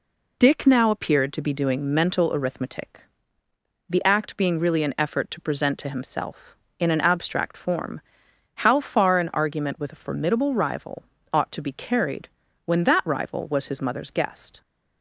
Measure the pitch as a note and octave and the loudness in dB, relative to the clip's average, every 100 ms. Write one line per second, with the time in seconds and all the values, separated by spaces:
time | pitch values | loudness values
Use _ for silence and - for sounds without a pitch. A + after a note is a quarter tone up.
0 | _ _ _ _ B3 D4+ C4+ B3+ A3+ G#3+ | _ _ _ _ 6 6 4 6 4 0
1 | - D3 C3+ - D3 C#3 C3+ C3 C#3+ D3 | 2 2 2 -2 -4 -2 0 0 0 0
2 | E3+ F3+ E3+ D3 C3 - B2+ - - - | 2 2 0 0 -2 -4 -8 -8 -12 -20
3 | _ _ _ _ _ _ _ _ _ F3 | _ _ _ _ _ _ _ _ _ 0
4 | F#3+ G3+ - - F#3 E3 E3+ E3 D3 - | 2 2 0 -2 0 2 0 2 0 -2
5 | D3+ D3+ - - - C#3+ C#3+ C#3 C#3+ C3+ | -2 -2 -6 -8 -6 -2 -2 -2 -6 -8
6 | - - - - - _ _ _ E3+ D#3+ | -8 -8 -8 -12 -20 _ _ _ 0 2
7 | E3+ F3 - - - - - E3+ - - | 2 0 -2 -4 -6 -6 -4 -4 -4 -12
8 | _ _ _ _ _ - G#3+ C4+ - A#3 | _ _ _ _ _ 0 2 2 2 2
9 | F#3+ F#3 E3+ - D#3 D3+ D3 C#3 D3 - | 4 2 0 -2 -2 -2 -4 -4 -8 -8
10 | - C#3+ D#3 A#3 C#4+ A#3+ D3 - - G1+ | -8 -2 0 0 0 0 -2 -4 -10 -16
11 | _ _ _ D#3 - - C#3+ - - A#3+ | _ _ _ -2 0 -6 -8 -10 -4 -2
12 | D#3 - - _ _ _ - E3+ E3+ F4 | 0 -4 -12 _ _ _ -2 2 4 2
13 | E3+ B2+ B2+ - C3+ C#3+ - C3+ C3 C#3 | 0 -4 -4 -6 -2 -4 -2 -4 -4 -6
14 | D#3+ - D3 - - - _ _ _ _ | -6 -4 -4 -8 -20 -20 _ _ _ _